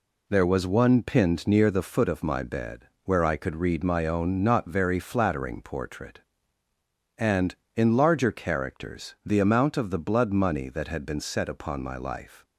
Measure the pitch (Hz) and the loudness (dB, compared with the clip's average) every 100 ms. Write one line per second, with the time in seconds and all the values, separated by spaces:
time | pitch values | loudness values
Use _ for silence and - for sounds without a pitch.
0 | _ _ _ 101 90 95 90 104 123 123 | _ _ _ 2 4 2 2 2 6 4
1 | - 135 90 85 - 104 107 95 - - | 4 2 4 2 2 4 4 2 -2 -2
2 | - 76 78 67 62 67 58 60 _ _ | 0 -2 -4 -4 -6 -8 -8 -14 _ _
3 | - 92 80 80 98 80 87 82 90 85 | -2 2 2 0 -4 -2 -2 0 0 0
4 | 80 85 85 95 104 117 - 92 90 90 | 0 -2 -2 0 2 0 0 -2 0 0
5 | - 123 104 73 65 58 - 69 60 - | -2 -2 0 -2 -6 -10 -10 -8 -8 -12
6 | - - _ _ _ _ _ _ _ _ | -18 -18 _ _ _ _ _ _ _ _
7 | _ - 110 95 92 - _ - 113 117 | _ -4 0 2 0 -4 _ 2 2 4
8 | 156 156 120 - - 73 65 _ - 57 | 2 2 0 -2 -4 -2 -4 _ -14 -14
9 | - - 95 104 98 113 147 147 104 87 | -18 -16 -2 2 4 4 2 -2 -4 -4
10 | 76 113 120 98 95 73 65 71 73 78 | -2 0 2 2 2 0 -4 -8 -6 -8
11 | 71 76 - - 82 71 - 71 65 64 | -6 -6 -4 -6 -6 -6 -8 -6 -8 -8
12 | 65 62 - - _ | -8 -8 -12 -20 _